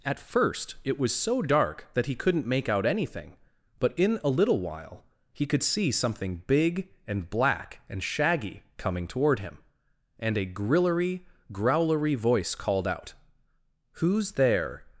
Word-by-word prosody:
At -, -, -3 dB
first -, -, 0 dB
it 135 Hz, -, -2 dB
was 125 Hz, -4 st, +2 dB
so 235 Hz, -, +3 dB
dark 150 Hz, 0 st, +1 dB
that 125 Hz, +1 st, 0 dB
he 135 Hz, -, -3 dB
couldn't 165 Hz, -1 st, 0 dB
make 130 Hz, +2 st, 0 dB
out 100 Hz, -3 st, +1 dB
anything, -, -, -2 dB, 0.4 s
but -, -, 0 dB
in 210 Hz, +5 st, +3 dB
a 145 Hz, -, +2 dB
little 130 Hz, -, +3 dB
while 80 Hz, -4 st, -10 dB, 0.3 s
he 145 Hz, -, -2 dB
could 145 Hz, -1 st, +2 dB
see 155 Hz, +2 st, +3 dB
something 95 Hz, -7 st, -1 dB
big 170 Hz, +7 st, +2 dB, 0.2 s
and 100 Hz, -5 st, -5 dB
black -, -, 0 dB
and 95 Hz, -, -7 dB
shaggy -, -, 0 dB
coming 90 Hz, -2 st, -4 dB
toward 135 Hz, -, +2 dB
him, 80 Hz, -6 st, -12 dB, 0.6 s
and 110 Hz, -1 st, -1 dB
a 100 Hz, -, 0 dB
grillery 175 Hz, -, +1 dB, 0.3 s
growlery 150 Hz, +8 st, +2 dB
voice 115 Hz, -6 st, +1 dB
called 95 Hz, -1 st, -1 dB
out: 90 Hz, -, -5 dB, 0.8 s
"Who's 200 Hz, +4 st, 0 dB
there? 125 Hz, -, +1 dB
130 Hz, 150 wpm, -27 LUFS, 100-160 Hz, 0.8 s, so